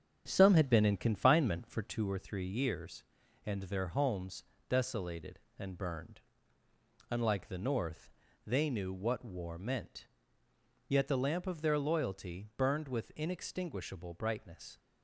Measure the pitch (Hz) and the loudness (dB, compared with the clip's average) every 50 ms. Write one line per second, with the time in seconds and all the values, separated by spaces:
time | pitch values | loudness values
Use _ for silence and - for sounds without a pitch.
0 | _ _ _ _ _ - - - 190 208 196 160 151 131 123 107 107 104 101 - | _ _ _ _ _ -4 8 8 8 10 10 8 6 8 6 6 6 6 4 4
1 | - 117 107 - - 131 147 170 151 107 85 87 - - - 113 104 - - - | 2 0 0 4 6 6 6 6 4 2 0 -2 -4 -6 -6 -6 -6 -4 -4 -2
2 | 107 98 98 95 - - 107 98 92 92 98 117 139 123 92 80 85 92 - - | -2 -2 -2 -4 -6 -6 -4 -4 -4 -2 -2 -2 0 0 -2 -4 -6 -12 -14 -16
3 | _ _ _ _ _ _ _ _ _ 107 101 98 95 90 101 95 95 85 80 131 | _ _ _ _ _ _ _ _ _ -4 -4 -4 -4 -2 -2 -2 -2 -2 0 0
4 | 143 131 107 95 92 92 - - - _ _ _ _ _ 127 127 123 - - 107 | 0 0 0 -2 -4 -8 -10 -12 -16 _ _ _ _ _ 0 0 0 0 -4 -4
5 | 90 87 85 82 78 82 82 - _ _ _ - 98 95 92 90 98 87 85 80 | -4 -4 -6 -6 -8 -12 -14 -14 _ _ _ -8 -8 -8 -6 -4 -4 -4 -4 -6
6 | 80 - - - _ _ _ _ _ _ _ _ _ _ _ _ _ _ _ _ | -8 -12 -18 -20 _ _ _ _ _ _ _ _ _ _ _ _ _ _ _ _
7 | - _ 120 120 117 110 104 98 - - 95 87 98 131 143 117 90 80 80 - | -8 _ -4 -2 0 0 0 0 -2 -6 -6 -4 -2 -2 0 0 -2 -2 -6 -10
8 | - - - _ _ _ _ _ _ 107 117 139 156 151 127 107 95 92 95 92 | -16 -20 -20 _ _ _ _ _ _ -2 0 0 2 2 0 -2 -2 -2 -4 -2
9 | 98 117 127 - - 113 90 90 85 85 82 82 95 120 135 117 80 - _ - | -2 -2 -2 -2 -4 -10 -8 -6 -6 -6 -6 -6 -4 -4 -4 -4 -4 -8 _ -20
10 | - _ _ _ _ _ _ _ _ _ _ _ _ _ _ _ _ _ 139 139 | -20 _ _ _ _ _ _ _ _ _ _ _ _ _ _ _ _ _ 0 0
11 | 135 - 139 127 131 139 160 180 170 190 175 151 151 156 151 147 139 147 165 160 | 2 2 0 0 2 0 0 -2 -2 -4 -6 -2 0 2 2 2 2 0 0 0
12 | 139 101 92 - - 90 85 92 104 107 _ - 131 135 143 151 156 143 127 117 | 0 -2 -4 -4 -6 -6 -6 -6 -10 -12 _ 0 0 2 2 0 -2 -2 -4 -4
13 | - - - - 151 170 185 - - - - 180 185 170 120 95 - - - 82 | -4 -4 -8 -6 -4 -4 -4 -4 -8 -8 -6 -4 -6 -4 -4 -6 -6 -6 -10 -8
14 | 90 87 85 - 110 113 113 107 - - 82 - - - - _ _ _ _ _ | -8 -10 -8 -4 -2 -2 -2 -2 -6 -14 -16 -16 -16 -18 -18 _ _ _ _ _